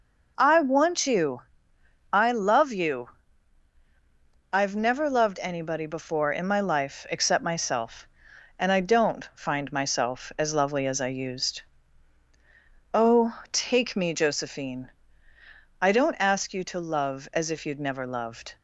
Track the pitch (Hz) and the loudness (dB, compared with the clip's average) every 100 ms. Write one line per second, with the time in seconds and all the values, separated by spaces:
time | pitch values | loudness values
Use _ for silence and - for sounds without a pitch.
0 | _ _ _ - 269 330 277 269 330 349 | _ _ _ 2 6 6 6 4 4 2
1 | 277 220 151 127 _ _ _ _ _ _ | 0 2 2 -2 _ _ _ _ _ _
2 | _ 190 233 240 196 233 302 202 165 127 | _ 2 2 2 4 4 4 0 -2 -2
3 | 120 _ _ _ _ _ _ _ _ _ | -8 _ _ _ _ _ _ _ _ _
4 | _ _ _ _ _ 190 202 208 226 254 | _ _ _ _ _ -2 0 0 0 0
5 | 302 254 220 185 180 175 160 160 156 156 | 0 2 2 0 -6 -6 -6 -6 -6 -8
6 | - 156 147 143 185 202 196 151 139 - | -4 -2 0 -2 0 0 0 0 -2 -8
7 | - 165 - 180 170 165 - 127 113 - | -10 -4 0 0 0 -4 -4 -4 -4 -12
8 | - _ - - - - 185 190 185 233 | -20 _ -20 -20 -20 -4 0 0 4 4
9 | 208 156 - - 165 143 143 143 139 - | 4 -2 -12 -8 -4 -2 -2 -4 -2 0
10 | 123 127 - - 156 151 143 147 135 131 | -2 -4 -10 -4 -2 0 0 0 -2 -2
11 | 131 131 131 127 - - - _ _ _ | -4 -4 -8 -4 -6 -6 -18 _ _ _
12 | _ _ _ _ _ _ _ - _ 220 | _ _ _ _ _ _ _ -20 _ 4
13 | 226 240 233 - - - - 247 240 202 | 6 6 4 -2 -6 -4 0 0 0 -2
14 | 175 151 156 143 147 - 135 127 127 _ | -2 2 0 0 -8 -8 -8 -8 -12 _
15 | _ _ - - - - _ _ 185 214 | _ _ -20 -20 -20 -20 _ _ 2 4
16 | 311 - 196 196 - 190 180 185 170 151 | 2 2 0 0 -2 -6 -6 -6 -2 -2
17 | 139 135 143 - 160 156 156 143 143 131 | -2 -4 -4 -4 -2 -6 -6 -6 -6 -6
18 | 127 123 117 117 - - | -6 -6 -6 -10 -18 -20